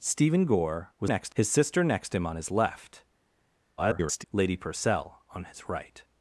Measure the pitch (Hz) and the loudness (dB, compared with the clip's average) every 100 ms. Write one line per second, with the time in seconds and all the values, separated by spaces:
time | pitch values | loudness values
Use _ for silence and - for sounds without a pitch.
0 | - - 151 175 175 101 80 82 90 _ | -4 2 4 4 4 2 2 -4 -8 _
1 | 101 98 - - 107 147 147 180 175 101 | -2 -2 -2 0 2 2 2 2 2 0
2 | - 92 85 80 - 98 110 - - - | 0 -2 -2 -4 -2 0 0 -4 -20 -20
3 | _ _ _ _ _ _ _ - 98 113 | _ _ _ _ _ _ _ -2 -2 0
4 | 78 - - 101 92 90 82 - 117 95 | -2 -4 -4 0 0 0 -6 -2 0 0
5 | 73 - _ 92 90 - - 82 65 - | -4 -18 _ -12 -12 -14 -8 -8 -8 -20
6 | _ _ | _ _